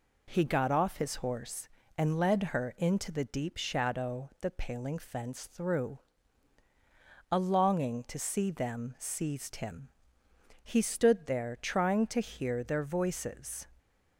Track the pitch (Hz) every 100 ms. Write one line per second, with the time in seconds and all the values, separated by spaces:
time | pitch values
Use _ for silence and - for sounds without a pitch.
0 | _ _ - 185 151 147 131 143 185 -
1 | 147 - 127 120 - - - - _ -
2 | 156 160 180 208 190 123 127 - 170 196
3 | - 151 131 143 160 - - 143 123 123
4 | 127 123 135 _ 180 - - 120 131 160
5 | - 123 117 131 - - 175 170 123 135
6 | _ _ _ _ _ _ _ _ _ _
7 | - - _ 185 185 190 190 185 127 120
8 | - 143 - - 196 160 120 117 120 -
9 | - - 156 143 - - 110 - 135 _
10 | _ _ _ _ _ - - 233 - -
11 | 233 208 156 127 120 120 - 196 180 208
12 | 220 240 - - 127 120 120 151 143 175
13 | 180 - - - - - - - _ _
14 | _